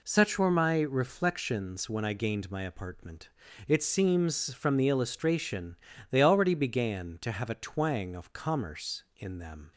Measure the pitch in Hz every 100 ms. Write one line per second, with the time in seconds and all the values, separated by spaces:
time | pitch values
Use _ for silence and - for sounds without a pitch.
0 | - - 208 - 190 175 160 160 151 131
1 | 127 - 175 175 - 110 95 95 - 110
2 | 107 104 110 104 90 95 95 - 92 -
3 | 87 80 - _ - - 101 156 - -
4 | 190 175 170 151 - 127 147 135 135 135
5 | 120 - 160 165 - 95 85 85 - -
6 | - 127 147 196 185 165 131 123 117 98
7 | 87 85 120 98 117 113 - - 156 127
8 | 92 90 - - - 156 87 73 - -
9 | _ _ 98 90 80 78 73